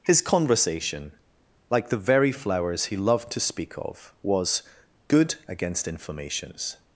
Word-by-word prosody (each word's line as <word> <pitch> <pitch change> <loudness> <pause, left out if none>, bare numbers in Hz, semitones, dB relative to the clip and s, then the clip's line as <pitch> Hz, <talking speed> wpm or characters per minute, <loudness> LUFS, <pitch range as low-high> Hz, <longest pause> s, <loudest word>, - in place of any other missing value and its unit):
His 175 -2 +7
conversation, 115 - +1 0.6
like 120 -3 +1
the 125 - 0
very 135 +6 +4
flowers 90 -9 -2
he 105 - -5
loved 120 +4 +1
to - - -4
speak - - -3
of, - - -11
was 95 -3 +1 0.4
"good 155 +2 +4
against 90 -1 -3
inflammations." 75 -3 -7
100 Hz, 130 wpm, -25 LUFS, 85-135 Hz, 0.6 s, His